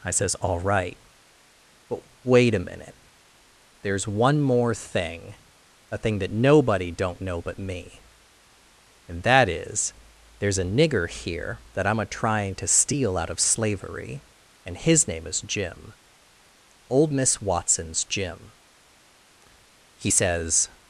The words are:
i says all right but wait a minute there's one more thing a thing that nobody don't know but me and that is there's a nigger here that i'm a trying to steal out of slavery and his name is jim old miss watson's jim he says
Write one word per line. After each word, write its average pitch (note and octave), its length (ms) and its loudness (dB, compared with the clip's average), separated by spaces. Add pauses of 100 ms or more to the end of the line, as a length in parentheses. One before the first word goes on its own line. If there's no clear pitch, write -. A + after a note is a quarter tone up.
i F#2 80 -4
says F2+ 240 0
all F#2 240 -2
right F#2 380 0 (920)
but A#2 120 -6 (220)
wait B2 320 6
a G2 40 0
minute E2+ 360 -10 (840)
there's G2 260 -2
one A#2+ 340 4
more B2 320 4
thing F2+ 600 -6 (560)
a G#2+ 60 -6
thing G#2+ 220 -2
that F#2 140 -4
nobody A2+ 600 4
don't F2+ 300 -4
know F2+ 200 -4
but F2 160 -8
me F2+ 440 -10 (1040)
and F2 160 -10
that B2 240 6
is - 460 -4 (460)
there's G2+ 180 0
a F2+ 80 0
nigger A2 440 2
here - 520 -8 (120)
that F#2+ 140 -2
i'm A2 120 2
a G2+ 60 -2
trying G#2+ 500 -2
to G2 120 -6
steal A#2 500 0
out E2 120 -4
of F2+ 100 -8
slavery G#2 840 -2 (440)
and F#2 100 -10
his D#3+ 320 4
name E2 180 -8
is - 160 -6
jim G2 520 -8 (960)
old C#3+ 240 4
miss C3 300 0
watson's F2 600 -2
jim - 480 -8 (1400)
he - 140 -2
says E2+ 640 0 (200)